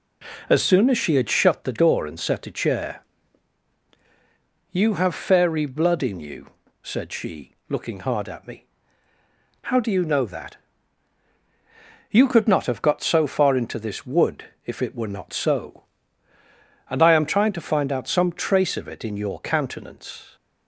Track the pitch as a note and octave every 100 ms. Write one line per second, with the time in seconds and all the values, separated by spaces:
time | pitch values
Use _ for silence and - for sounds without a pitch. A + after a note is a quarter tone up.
0 | _ _ - - - C#3+ - F#3 B3 B3+
1 | - C#3+ B2+ - F#3 - - A2+ E3 A2+
2 | D2+ D#2+ - A2+ A2 - D#3 A#2 D#2 -
3 | _ _ _ _ _ _ _ _ _ _
4 | _ _ _ _ _ _ _ F3 A3 E3
5 | F#3 - - F#3 F3 D#3+ D3 C3 E3+ E3+
6 | C3 F#2 D2+ C2+ C#2+ _ _ _ - A#2+
7 | F2 - A2+ D#2 C2+ _ _ C#3 - G2
8 | C3 A2+ G2+ E2+ - A#2+ _ _ _ _
9 | _ _ _ _ _ _ - B3+ A3+ F#3+
10 | E3 D3 A#2 D#2+ C#2+ - _ _ _ _
11 | _ _ _ _ _ _ _ - - -
12 | _ G#3 C4+ A#3 - E3+ - A2+ D3+ C#3+
13 | - E3 D3+ - C#3+ C3 A#2 A2+ A2 -
14 | C3 D3+ B2+ D#2 - _ - - B2 B2
15 | A2 G2 - - D#3 C3+ D#2+ - _ _
16 | _ _ _ _ _ _ _ _ _ C3+
17 | E3 D#3+ D#3 G3+ G#3+ E3+ - D3+ C#3 C3
18 | B2 - F3+ - - F#3+ F#3 - - -
19 | A2+ G#2 G#2 F2 - D#3 C3+ - - -
20 | - - - _ _ _